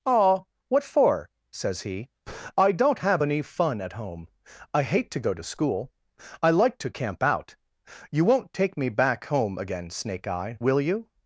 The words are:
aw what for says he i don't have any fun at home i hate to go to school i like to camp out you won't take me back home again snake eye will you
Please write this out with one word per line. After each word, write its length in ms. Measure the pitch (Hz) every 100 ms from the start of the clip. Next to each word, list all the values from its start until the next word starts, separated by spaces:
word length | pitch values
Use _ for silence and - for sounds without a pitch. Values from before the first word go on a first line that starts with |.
aw 360 | - 240 190 190 - _ _
what 160 | 269
for 460 | - 294 214 90 76 _ _
says 300 | - 104 92
he 280 | 104 95 120 _ - - - -
i 140 | 196
don't 280 | 175 269 269
have 220 | 190 175
any 220 | 147 147
fun 400 | 143 - 165 110
at 120 | 92
home 340 | 107 104 85 82 _ - - -
i 100 | 151
hate 280 | 139 196 247
to 80 | 139
go 140 | 107
to 100 | 90
school 480 | - - 151 95 135 _ _ _ - -
i 100 | 165
like 260 | 165 240 -
to 100 | 123
camp 320 | - 113 87
out 340 | 139 90 - - _ _ - - -
you 120 | 147
won't 300 | 175 262 -
take 240 | - 190 -
me 120 | 127
back 360 | 110 131 120 -
home 320 | 143 107 95
again 320 | 98 92 87
snake 360 | - 110 92 101
eye 320 | 90 101 113
will 200 | 131 139
you 280 | 143 214 226 _